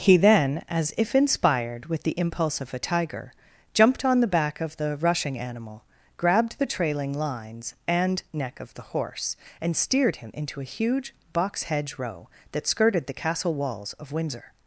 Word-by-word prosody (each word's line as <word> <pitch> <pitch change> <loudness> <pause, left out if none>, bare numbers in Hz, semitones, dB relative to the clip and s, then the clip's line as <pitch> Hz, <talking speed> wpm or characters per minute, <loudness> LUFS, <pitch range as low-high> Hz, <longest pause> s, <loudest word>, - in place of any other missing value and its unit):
He 190 -2 +9
then, 165 -7 +6
as 165 -2 -1
if 225 0 0
inspired 135 - +3
with 160 -1 -3
the 160 - -2
impulse 165 -3 0
of 135 -2 -9
a 125 - -4
tiger, 170 +2 -2 0.4
jumped 225 +6 +6
on 255 -1 +5
the 235 -6 +2
back 150 -3 +1
of 160 -1 -5
the 150 -1 -2
rushing 160 -4 +1
animal, 115 -3 -9 0.3
grabbed 215 +7 +3
the 280 - +1
trailing 145 - -1
lines, 120 -5 -6
and 185 +2 +1
neck 140 -5 -5
of - - -12
the - - -15
horse, - - -2 0.3
and 165 0 -1
steered 265 - +3
him 115 -2 -13
into 145 -2 -6
a 130 - -9
huge 255 +4 -1 0.2
box 180 +4 0
hedge 150 -3 -3
row 115 -9 -7 0.2
that - - -4
skirted 220 -8 +3
the 135 - -5
castle 165 +2 -1
walls 120 -8 -4
of 145 -2 -15
Windsor. 155 -6 -5
160 Hz, 180 wpm, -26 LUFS, 135-180 Hz, 0.4 s, He